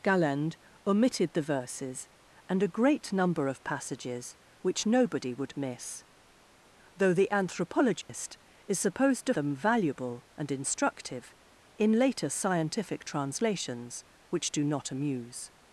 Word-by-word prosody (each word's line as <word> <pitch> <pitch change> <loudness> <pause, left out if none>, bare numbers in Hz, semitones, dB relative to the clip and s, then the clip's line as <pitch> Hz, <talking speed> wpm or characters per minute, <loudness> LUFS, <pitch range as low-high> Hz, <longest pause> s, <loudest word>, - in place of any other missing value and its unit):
Galland 160 -6 +2 0.3
omitted 200 - +4
the 170 - +1
verses 135 -2 -4 0.4
and 190 +2 +2
a 200 - 0
great 265 -1 +3
number 175 -6 +2
of 135 -3 -5
passages 125 -2 -6 0.3
which 185 +3 0
nobody 215 - +3
would 135 +1 -7
miss, 135 -4 -6 0.9
though 190 -2 +5
the 195 +3 +4
anthropologist 200 - 0 0.3
is 200 -4 +1
supposed 255 +6 +3
to 255 - +4
them 145 -5 -1
valuable 135 - 0
and 145 -2 -6
instructive 140 - -2 0.4
in 215 0 +5
later 230 - +3
scientific 180 +3 -1
translations 140 - -3 0.3
which 175 -5 0
do 150 - +1
not 145 -2 -1
amuse. 130 -3 -5
165 Hz, 120 wpm, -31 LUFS, 135-205 Hz, 0.9 s, though